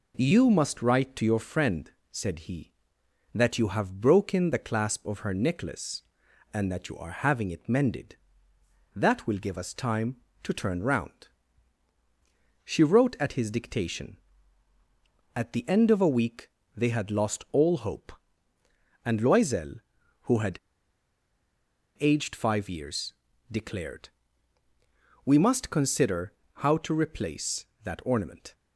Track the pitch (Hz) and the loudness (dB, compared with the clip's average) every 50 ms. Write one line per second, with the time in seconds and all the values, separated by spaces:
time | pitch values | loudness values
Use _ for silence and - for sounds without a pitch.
0 | _ _ _ - 127 135 175 233 262 247 214 170 147 - - - 113 120 123 131 | _ _ _ 0 2 6 6 6 8 6 6 4 4 0 -2 0 2 4 4 4
1 | 135 131 - - 117 110 113 113 - - - 160 151 123 90 76 - - _ _ | 2 -2 -4 -2 2 2 2 0 -2 -2 -2 0 0 0 0 -2 -6 -12 _ _
2 | _ _ - - - 101 85 82 - - 90 80 73 _ _ _ _ _ _ _ | _ _ -12 -6 -4 -4 -6 -6 -10 -10 -12 -12 -12 _ _ _ _ _ _ _
3 | _ _ _ _ _ _ - 104 120 117 - - 113 98 95 107 104 95 92 95 | _ _ _ _ _ _ 0 0 0 2 2 0 -2 0 0 -4 -4 -6 -8 0
4 | 107 131 165 202 196 - - 185 180 170 135 113 - - 120 110 107 107 - - | 4 6 6 6 4 2 0 0 0 0 0 -2 0 0 2 2 2 0 -2 -6
5 | _ 104 104 - - 104 92 92 113 160 170 - 101 80 - - - - - - | _ -8 -8 -4 -4 -4 0 2 0 0 0 -2 -8 -10 -8 -10 -10 -10 -10 -12
6 | _ _ _ _ _ _ _ _ _ _ - 107 101 92 92 87 - - - - | _ _ _ _ _ _ _ _ _ _ -2 -2 -2 0 -2 -4 -8 -10 -12 -12
7 | - 82 85 - - 143 147 120 107 92 85 - _ - 117 135 143 117 - 62 | -12 -12 -8 -2 0 0 0 0 -2 -4 -6 -8 _ -2 0 2 2 0 -2 -4
8 | - - - _ _ _ _ _ _ _ _ _ _ _ _ _ _ _ _ 101 | -12 -16 -20 _ _ _ _ _ _ _ _ _ _ _ _ _ _ _ _ 0
9 | 123 208 247 240 - - 104 95 98 98 85 87 90 - - - - 120 110 110 | 2 2 2 2 -2 -4 -4 -2 -4 -6 -6 -6 -10 -10 -10 -6 -4 -2 -2 0
10 | 113 117 131 _ _ _ _ _ - - 185 - - 101 90 87 95 127 143 110 | -2 -4 -6 _ _ _ _ _ -8 -8 -6 -4 -4 -4 -4 -2 -2 0 -2 -2
11 | 76 - _ _ - _ _ _ _ _ _ _ _ _ _ _ _ _ _ _ | -2 -6 _ _ -20 _ _ _ _ _ _ _ _ _ _ _ _ _ _ _
12 | _ _ _ _ _ _ _ _ _ _ _ _ _ - - - 160 147 185 233 | _ _ _ _ _ _ _ _ _ _ _ _ _ -6 2 2 4 6 6 6
13 | 262 247 - - 147 135 - 127 113 104 104 120 - - - 120 87 85 - - | 6 4 0 -2 -4 -4 -2 -4 -4 -2 -4 -6 -6 -4 -4 -4 -4 -4 -6 -10
14 | 80 - 98 _ _ _ _ _ _ _ _ _ _ _ _ _ _ _ _ _ | -12 -12 -14 _ _ _ _ _ _ _ _ _ _ _ _ _ _ _ _ _
15 | _ _ _ _ _ _ _ 120 117 _ - 117 - - 180 214 233 214 220 190 | _ _ _ _ _ _ _ -6 -6 _ -4 -6 -2 2 4 4 6 6 4 4
16 | 196 160 131 120 117 117 _ - - _ _ _ _ _ _ 107 117 120 117 117 | 4 2 4 2 0 0 _ -10 -20 _ _ _ _ _ _ -2 0 0 0 -2
17 | 101 98 107 104 104 104 - - - _ - 135 151 170 180 139 - 104 76 - | -4 -2 0 0 0 0 -2 -10 -10 _ 2 2 4 4 2 0 -2 -6 -8 -8
18 | _ - - _ _ _ _ _ _ _ _ _ _ _ _ _ _ _ _ _ | _ -20 -20 _ _ _ _ _ _ _ _ _ _ _ _ _ _ _ _ _
19 | _ 123 113 107 110 127 175 233 233 139 117 90 76 71 - - _ _ _ _ | _ -2 -2 0 2 4 4 4 4 2 -2 -4 -4 -8 -14 -14 _ _ _ _
20 | _ _ _ _ _ - 123 110 110 98 82 - _ _ _ _ _ _ _ _ | _ _ _ _ _ 0 0 0 0 -2 -6 -8 _ _ _ _ _ _ _ _
21 | _ _ _ _ _ _ _ _ _ _ _ _ _ _ _ _ _ _ _ _ | _ _ _ _ _ _ _ _ _ _ _ _ _ _ _ _ _ _ _ _
22 | 147 147 147 151 - - - - - 113 107 104 98 - 90 78 71 73 - - | 2 2 2 2 0 -6 -8 -2 0 0 0 0 -2 -4 -8 -8 -8 -8 -8 -8
23 | - - _ _ _ _ _ _ _ _ 110 113 - - - 95 82 71 60 - | -8 -8 _ _ _ _ _ _ _ _ -8 -8 -6 -6 -8 -6 -6 -8 -10 -14
24 | - - _ _ _ _ _ _ _ _ _ _ _ _ _ _ _ _ _ _ | -20 -20 _ _ _ _ _ _ _ _ _ _ _ _ _ _ _ _ _ _
25 | _ _ _ _ _ 131 143 147 180 240 262 247 - - - 160 139 131 - - | _ _ _ _ _ 4 6 6 6 4 2 0 -6 -2 -2 0 0 0 2 0
26 | 143 101 92 85 90 98 _ _ _ _ _ - - 143 151 160 - - 156 156 | 0 0 0 -4 -6 -10 _ _ _ _ _ -4 0 0 0 0 0 -2 -2 -2
27 | 160 151 - - 107 82 73 - - - - - - _ _ _ - 98 85 - | -2 -2 -4 -6 -6 -6 -6 -8 -8 -8 -8 -8 -10 _ _ _ -10 -10 -10 -8
28 | - 127 127 117 90 67 - - _ - _ _ _ _ _ | -4 -2 -2 -2 -2 -4 -10 -18 _ -20 _ _ _ _ _